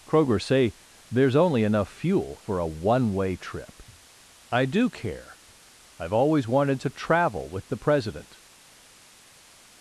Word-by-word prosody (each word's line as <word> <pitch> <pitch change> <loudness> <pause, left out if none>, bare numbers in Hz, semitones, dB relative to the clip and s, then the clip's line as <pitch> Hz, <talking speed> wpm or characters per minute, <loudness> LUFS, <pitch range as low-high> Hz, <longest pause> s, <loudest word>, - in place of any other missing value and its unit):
Kroger 155 -10 +3
say 130 -6 +2 0.4
there's 130 +3 +3
only 150 -8 +4
enough 105 -3 +1
fuel 180 - -2
for 95 -4 -4
a 85 - -2
one 105 +8 +1
way 95 -1 -2
trip. - - -13 0.7
I 125 +2 +3
do 220 - +1
care. - - -11 0.6
I've - - -8
always 150 -5 +3
wanted 135 +2 +2
to 145 - -3
travel 165 +4 0
with 95 +2 -11
the - - -4
President. 145 -8 -2
130 Hz, 135 wpm, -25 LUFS, 105-155 Hz, 0.7 s, only